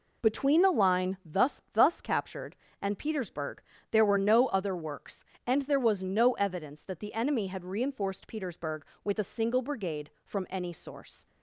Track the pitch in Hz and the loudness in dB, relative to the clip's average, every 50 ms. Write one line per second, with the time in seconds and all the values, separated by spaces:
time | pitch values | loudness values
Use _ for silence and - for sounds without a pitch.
0 | _ _ _ _ - 220 220 - - 269 294 330 370 381 330 233 196 185 180 185 | _ _ _ _ 0 0 2 2 2 4 6 6 4 4 4 4 4 4 4 2
1 | 185 185 190 - _ 160 151 185 233 294 - - _ _ _ 214 240 339 - - | 0 -2 -4 -6 _ -4 2 2 2 2 0 -10 _ _ _ 4 4 4 4 -2
2 | - - 180 147 - - - 151 127 147 - _ _ _ _ _ - 202 208 - | -4 -2 -2 -2 -2 -4 -10 -10 -10 -10 -12 _ _ _ _ _ -4 -4 -4 -2
3 | - 294 302 302 226 - _ 151 143 131 110 - _ _ _ - _ _ - 214 | -4 -2 -2 -2 -4 -4 _ -6 -6 -6 -6 -10 _ _ _ -20 _ _ 2 4
4 | 220 202 202 196 196 202 220 233 262 247 202 190 185 202 185 175 156 156 147 - | 4 4 4 2 4 4 4 4 4 2 0 0 0 -2 -4 -4 -4 -6 -8 -8
5 | _ - - - - _ _ _ _ - 254 285 269 277 285 277 247 226 208 180 | _ -16 -16 -16 -16 _ _ _ _ 0 0 0 2 2 2 4 4 2 2 2
6 | 190 185 190 208 240 254 240 - 202 196 170 175 156 143 143 - - - 185 _ | -2 0 2 4 4 4 4 2 0 0 0 -4 -6 -8 -12 -12 -8 -8 -8 _
7 | - 202 - 220 240 285 294 240 202 185 180 185 175 185 190 214 247 285 269 - | -6 -6 -4 -2 0 0 0 0 -2 -2 -4 -6 -6 -4 -2 -2 -2 -2 -2 -2
8 | 202 190 190 - - - - 214 190 180 165 - - 160 156 151 - - - _ | -2 -2 -2 -6 -12 -10 -8 -6 -6 -6 -6 -6 -6 -6 -6 -6 -10 -16 -20 _
9 | _ 208 196 220 196 - - - 220 233 226 254 233 269 285 226 202 170 156 151 | _ -2 -2 -2 -2 -4 -2 -2 0 2 2 0 0 -2 -6 -4 -4 -4 -4 -4
10 | 147 - _ _ _ _ - 196 190 - - 190 180 175 165 - - 151 131 - | -6 -10 _ _ _ _ -4 -4 -4 -4 -4 -4 -4 -4 -6 -8 -10 -10 -12 -12
11 | - - - - - _ _ _ | -14 -14 -16 -16 -18 _ _ _